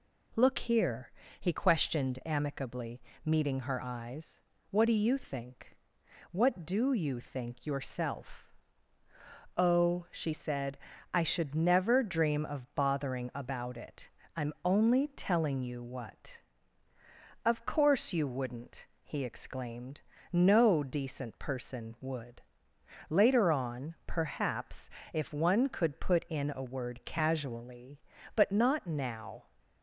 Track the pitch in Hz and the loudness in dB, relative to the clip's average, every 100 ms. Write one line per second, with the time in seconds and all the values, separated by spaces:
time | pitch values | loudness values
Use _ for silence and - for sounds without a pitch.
0 | _ _ _ - 254 262 - 233 160 120 | _ _ _ 2 2 2 0 0 0 -2
1 | - - - - 180 - - 160 - 156 | -10 -20 -20 -6 -4 2 4 4 2 0
2 | 131 127 - 151 147 - 131 127 117 120 | 0 -2 -4 -2 -2 -4 -6 -6 -8 -10
3 | - - 156 156 143 135 123 127 123 120 | -16 -8 0 2 2 -2 -2 -4 -4 -8
4 | 117 139 - - _ _ _ 196 226 220 | -8 -10 -12 -20 _ _ _ 0 2 2
5 | 214 269 - 127 120 - - - _ _ | 2 0 -4 -8 -8 -16 -20 -20 _ _
6 | _ - - 175 254 - 156 196 262 247 | _ -20 -10 2 2 0 -4 0 2 0
7 | 156 123 - 131 120 120 151 139 - - | 0 -2 -6 -6 -6 -6 -4 -4 -4 -4
8 | 156 113 - - - - _ _ _ _ | -4 -4 -10 -16 -16 -20 _ _ _ _
9 | _ - - - - - 180 175 175 175 | _ -20 -20 -20 -6 2 4 4 4 0
10 | 175 - 165 156 - 143 139 - - - | -6 -6 -4 -4 -2 -2 -2 -6 -18 -20
11 | - 170 165 - 151 147 170 180 185 254 | -2 0 0 0 -2 2 4 4 4 2
12 | 214 160 151 147 151 143 123 - 139 139 | 2 2 2 2 -2 -6 -6 0 2 2
13 | 139 127 123 143 131 127 123 123 - - | -2 -4 -4 -6 -6 -6 -6 -8 -12 -14
14 | - _ - - 151 - 180 196 226 254 | -18 _ -12 -4 -4 0 0 4 4 4
15 | 294 - - 175 156 135 123 123 120 127 | 0 -4 0 0 2 0 -2 -6 -8 -8
16 | 113 - - - _ _ _ _ _ _ | -10 -12 -20 -20 _ _ _ _ _ _
17 | - - - - 226 233 - - 294 269 | -20 -20 -20 -2 0 0 -2 4 4 4
18 | - 170 143 127 127 120 120 - - _ | 0 -2 -2 -2 -4 -6 -10 -14 -16 _
19 | - 147 127 - - 127 123 117 123 143 | -8 -4 -4 -6 -8 -6 -6 -8 -10 -12
20 | - - - 170 180 214 240 160 139 147 | -18 -20 -2 4 6 8 6 4 0 -4
21 | 135 - 120 - - 131 - 123 113 110 | -4 -6 -8 -6 -4 -4 -4 -8 -8 -8
22 | 131 127 120 123 _ _ _ _ _ - | -6 -6 -8 -18 _ _ _ _ _ -20
23 | - 165 226 262 185 143 123 120 147 - | 0 6 6 6 4 4 0 -4 -8 -6
24 | - - 156 - 190 113 - - - - | -2 0 0 0 -2 -2 -6 -12 -12 -16
25 | - 156 147 147 165 208 262 - 160 - | -4 -4 -2 0 2 4 2 0 -2 2
26 | - 175 - 151 143 139 127 131 123 120 | 2 2 2 -2 -2 -4 -6 -6 -6 -8
27 | - - 160 165 143 117 120 123 127 143 | -8 0 2 0 -2 -8 -10 -16 -16 -20
28 | - - - - 202 202 240 294 175 147 | -20 -20 -4 2 4 4 4 2 -2 -2
29 | 131 113 107 107 _ _ _ _ | -2 -6 -10 -12 _ _ _ _